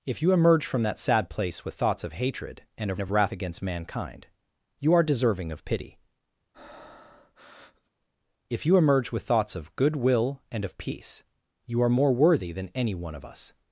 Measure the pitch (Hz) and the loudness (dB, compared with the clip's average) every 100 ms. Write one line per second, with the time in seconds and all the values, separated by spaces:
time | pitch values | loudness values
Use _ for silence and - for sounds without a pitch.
0 | - 120 165 180 165 160 - 127 110 - | -6 0 2 6 6 4 2 0 0 0
1 | - 117 101 - 92 - - - 117 98 | 2 2 2 -2 -2 -4 -8 -2 -2 0
2 | 85 80 127 - - 69 _ - 104 92 | -6 -4 -4 -4 -10 -12 _ -6 -4 -4
3 | 98 104 101 95 92 85 98 87 82 - | 0 2 2 0 -6 -4 -6 -6 -6 -8
4 | 80 - - _ _ _ _ _ 143 170 | -8 -12 -20 _ _ _ _ _ 2 2
5 | 156 127 120 92 82 78 - 110 - _ | 2 2 2 0 -6 -8 -6 -6 -6 _
6 | _ _ _ _ _ - - - - - | _ _ _ _ _ -20 -20 -20 -20 -20
7 | - - _ _ - - - _ _ _ | -20 -20 _ _ -20 -20 -20 _ _ _
8 | _ _ _ _ _ 117 151 185 151 135 | _ _ _ _ _ -4 2 4 6 4
9 | 120 113 - 117 - 87 76 - 143 151 | 0 -6 0 0 2 -6 -8 -2 0 2
10 | 123 123 123 139 _ 113 98 - - - | 2 2 0 -4 _ -6 -6 -8 -10 -8
11 | - - _ _ _ _ - 117 120 123 | -8 -8 _ _ _ _ -6 -2 2 2
12 | 143 123 160 147 87 85 95 131 120 90 | 2 4 4 4 0 -6 -6 -4 -4 -4
13 | 85 78 - - - _ _ | -6 -10 -10 -8 -8 _ _